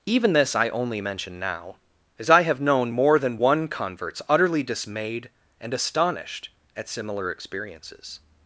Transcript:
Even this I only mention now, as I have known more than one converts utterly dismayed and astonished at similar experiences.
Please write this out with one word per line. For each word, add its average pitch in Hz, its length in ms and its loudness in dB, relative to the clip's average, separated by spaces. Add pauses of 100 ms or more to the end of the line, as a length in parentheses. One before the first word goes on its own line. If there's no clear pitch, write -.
Even 226 280 2
this 143 220 2
I 113 140 2
only 117 320 -2
mention 98 380 -6
now, 90 360 -6 (420)
as 113 120 -6
I 165 120 10
have 160 180 0
known 135 320 2
more 139 300 4
than 123 200 -2
one 143 300 4
converts 92 640 -8
utterly 160 340 4
dismayed 113 680 -8 (280)
and 120 140 -6
astonished - 800 -4 (240)
at 107 140 -10
similar 101 420 -6
experiences. - 920 -12 (240)